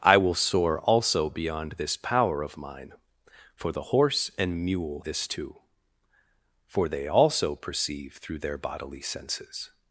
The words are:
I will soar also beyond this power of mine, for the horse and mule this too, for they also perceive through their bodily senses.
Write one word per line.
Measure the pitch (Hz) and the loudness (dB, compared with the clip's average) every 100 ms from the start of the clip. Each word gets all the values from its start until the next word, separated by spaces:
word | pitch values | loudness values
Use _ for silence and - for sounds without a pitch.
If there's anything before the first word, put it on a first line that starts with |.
I | 92 98 | 8 8
will | 92 | 6
soar | 85 - 92 85 78 | 0 2 2 2 2
also | - 117 113 87 78 | 4 4 4 0 0
beyond | - 80 78 78 | -2 -2 -2 -6
this | - 78 | -4 -4
power | - - 123 107 73 | -4 0 2 2 0
of | 76 - | -4 -8
mine, | 71 67 67 - _ _ _ - - | -12 -12 -16 -18 _ _ _ -20 -20
for | _ 85 | _ -4
the | 76 73 | -4 0
horse | 127 143 - - | 2 4 0 -6
and | - 92 87 | -2 -2 0
mule | 87 92 80 73 | -2 -2 -2 -6
this | 78 76 - | -6 -6 -6
too, | - 69 - _ _ _ _ _ _ _ _ _ _ _ | -6 -8 -12 _ _ _ _ _ _ _ _ _ _ _
for | - 82 | 0 0
they | 73 71 | 0 2
also | 98 151 - 76 73 | 4 4 4 -2 -4
perceive | - 73 - 73 69 - | -8 -6 -6 -6 -10 -14
through | - 78 | -8 -6
their | 73 71 | -4 -6
bodily | 67 71 69 67 | -6 -8 -10 -10
senses. | - 71 69 - - - - _ _ | -10 -10 -8 -10 -10 -14 -16 _ _